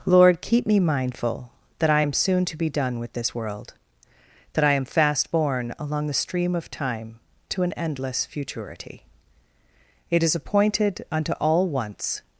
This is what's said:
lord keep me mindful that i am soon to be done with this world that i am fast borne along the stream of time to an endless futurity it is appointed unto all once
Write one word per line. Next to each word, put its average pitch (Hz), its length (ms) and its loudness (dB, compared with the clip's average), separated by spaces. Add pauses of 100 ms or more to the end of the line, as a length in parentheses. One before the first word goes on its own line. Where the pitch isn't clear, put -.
lord 180 340 8
keep 240 240 0
me 208 140 4
mindful 127 720 -2 (260)
that 156 140 2
i 151 100 4
am 147 140 0
soon 185 340 0
to 160 100 -10
be 160 120 -2
done 127 320 -2
with 117 140 -8
this 120 200 -6
world 110 400 -6 (800)
that 147 100 2
i 147 100 4
am 135 120 2
fast 151 480 0
borne 135 480 0
along 147 280 -4
the 147 80 -4
stream 175 400 -2
of 170 160 -6
time 113 440 -6 (340)
to - 140 -2
an 180 120 0
endless 135 520 -4
futurity - 760 -10 (1040)
it 170 120 4
is 160 120 2
appointed 208 760 0
unto 156 300 -2
all 165 300 2
once 113 500 -6 (200)